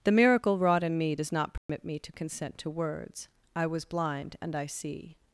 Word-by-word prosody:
The 205 - +5
miracle 230 -2 +8
wrought 175 -1 +5
in 165 -1 +1
me 160 -2 +1
does 150 +1 -3
not 155 -2 0
permit 150 - -7
me 150 -1 -6
to 165 - -13
consent 160 -2 -7
to 160 - -5
words: 160 -1 -5 0.3
I 165 0 +1
was 160 -1 -4
blind 155 -5 -3
and 160 -2 -5
I 145 -1 -2
see. 150 +2 -8
160 Hz, 215 wpm, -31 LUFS, 150-170 Hz, 0.3 s, miracle